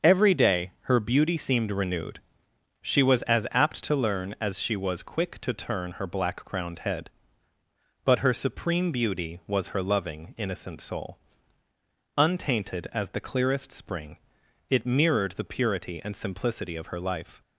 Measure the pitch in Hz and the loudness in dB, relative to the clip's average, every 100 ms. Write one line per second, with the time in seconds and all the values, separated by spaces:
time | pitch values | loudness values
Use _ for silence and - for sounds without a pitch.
0 | 160 185 208 151 113 90 90 _ - 123 | 6 6 6 6 4 4 -2 _ 2 2
1 | 107 131 151 165 - 123 110 98 92 90 | 4 2 4 0 0 0 2 0 0 0
2 | 98 - _ _ _ _ _ _ - 147 | -4 -12 _ _ _ _ _ _ 0 4
3 | 131 123 - 117 104 123 147 - - 143 | 4 4 4 0 2 2 2 0 -2 0
4 | 113 95 92 107 104 95 - 104 92 90 | 2 0 -4 -4 -4 -2 -4 -2 0 -2
5 | - - 175 - - 117 - 101 90 - | -4 -4 -4 -4 -6 -4 -4 -4 -4 -6
6 | 92 95 90 - - 95 87 85 104 85 | -4 0 -2 -2 -6 -4 -4 -4 -4 -4
7 | - _ _ _ _ _ _ _ _ _ | -6 _ _ _ _ _ _ _ _ _
8 | - 127 135 120 131 - 170 170 180 127 | 2 4 4 2 -2 -2 -2 0 0 0
9 | 113 90 82 85 - 98 90 98 92 101 | 0 0 -4 -8 0 0 0 -2 0 0
10 | 87 78 87 - 98 90 - 82 - 87 | 0 -8 -12 -6 -6 -4 -8 -10 -6 -6
11 | - - _ _ _ _ _ _ _ _ | -8 -16 _ _ _ _ _ _ _ _
12 | _ - 156 180 - 117 101 90 - 113 | _ 2 2 2 0 -2 -2 -6 -4 -4
13 | 101 107 - 131 127 139 - - - 87 | -4 -6 -4 -2 0 -2 -4 -14 -8 -8
14 | 76 78 _ _ _ _ _ 127 123 131 | -8 -16 _ _ _ _ _ 0 2 2
15 | 165 123 98 - 101 - 120 95 - 85 | 4 2 0 -4 -8 -2 0 0 -4 -8
16 | 104 101 98 92 120 - 90 82 80 90 | -8 -6 -6 -2 -4 -2 -6 -6 -6 -4
17 | 92 87 82 - _ | -4 -4 -8 -18 _